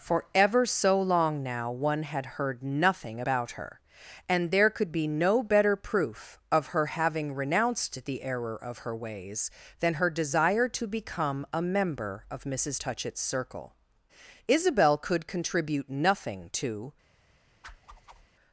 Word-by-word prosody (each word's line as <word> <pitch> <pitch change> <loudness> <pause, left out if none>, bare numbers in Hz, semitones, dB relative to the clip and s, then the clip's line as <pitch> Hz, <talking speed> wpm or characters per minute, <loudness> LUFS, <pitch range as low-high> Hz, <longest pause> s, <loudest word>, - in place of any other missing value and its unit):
For 170 -1 0
ever 205 +6 +6
so 205 -6 +4
long 165 -6 +2
now 120 -2 -4
one 150 +5 -1
had 145 -4 -6
heard 135 -3 -3
nothing 140 -4 +1
about 125 -1 -1
her, - - -12 0.5
and 175 -1 +1
there 210 +3 +7
could 215 -6 -3
be 160 -2 -1
no 180 +11 +3
better 210 -1 +5
proof 195 - -4
of 155 -4 +4
her 155 -1 0
having 160 -3 -1
renounced 160 - 0
the 135 -3 -6
error 120 -4 -4
of 120 +1 -10
her 115 -1 -7
ways 105 -3 -6 0.3
than 170 -1 +2
her 175 +4 +2
desire 165 - +2
to 235 0 -4
become 160 -10 -4
a 165 - -1
member 150 - -2
of - - -10
Missus 135 0 -2
Touchett's - - -5
circle. - - -5 0.7
Isabel 305 - +5
could 170 +1 -2
contribute 160 -5 -2
nothing 135 - -1
to 120 0 -5
155 Hz, 140 wpm, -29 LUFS, 130-185 Hz, 0.7 s, there